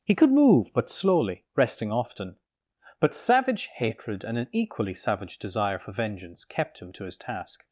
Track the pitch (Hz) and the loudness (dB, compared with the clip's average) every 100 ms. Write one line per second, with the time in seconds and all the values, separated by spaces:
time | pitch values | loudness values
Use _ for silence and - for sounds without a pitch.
0 | - 196 294 277 285 147 98 123 - - | 0 4 6 8 8 6 4 -4 -2 -2
1 | 190 180 104 92 _ - 123 - 107 113 | 2 2 0 -6 _ 0 0 0 -2 -2
2 | 120 - 95 - _ _ _ _ - _ | -4 -8 -12 -12 _ _ _ _ -20 _
3 | 151 - - 254 262 233 - - 113 110 | 0 0 2 2 2 -4 -6 -4 -4 -4
4 | - 98 101 117 123 113 233 - 101 90 | -8 -8 -4 -4 -2 -4 -4 -4 -4 -2
5 | - 98 98 - 101 107 101 95 - 101 | -4 -4 -6 -10 -6 -2 -2 -2 -6 -6
6 | 113 98 87 85 - - 151 - 95 - | -6 -6 -12 -14 -8 -6 -6 -8 -16 -12
7 | 95 - - 104 - - _ | -12 -10 -10 -8 -8 -12 _